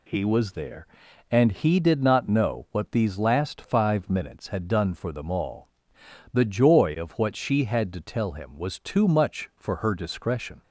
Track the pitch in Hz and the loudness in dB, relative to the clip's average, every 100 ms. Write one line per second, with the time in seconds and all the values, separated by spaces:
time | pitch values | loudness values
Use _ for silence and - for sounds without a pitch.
0 | _ 104 101 113 107 - 73 80 - - | _ -2 2 2 0 -6 -10 -12 -18 -20
1 | - - _ 120 117 98 156 180 165 151 | -20 -20 _ 4 4 2 2 4 2 2
2 | 131 131 - 107 95 60 - 104 107 120 | 4 2 2 2 2 -2 -4 -4 0 0
3 | 110 92 110 131 147 - - 120 107 104 | 0 0 2 2 0 -8 -2 0 2 0
4 | 92 95 73 - - 98 87 107 101 87 | 0 -2 -2 -12 -8 -8 0 0 0 -2
5 | 85 76 78 90 71 58 - _ _ _ | -8 -8 -6 -4 -4 -8 -20 _ _ _
6 | - - - 120 113 98 139 165 90 78 | -20 -20 -4 0 0 4 6 6 4 -2
7 | 82 - 110 - - 143 117 117 104 87 | -8 -2 -4 -4 -2 -2 0 -2 -2 -6
8 | - 117 101 73 67 73 92 - - 196 | -8 -6 -4 -6 -14 -8 -8 -8 -2 2
9 | 208 156 147 - - _ - 92 110 92 | 4 4 2 -2 -16 _ -6 -2 -2 -2
10 | 85 - 120 120 - - _ | -6 -6 -4 -4 -6 -16 _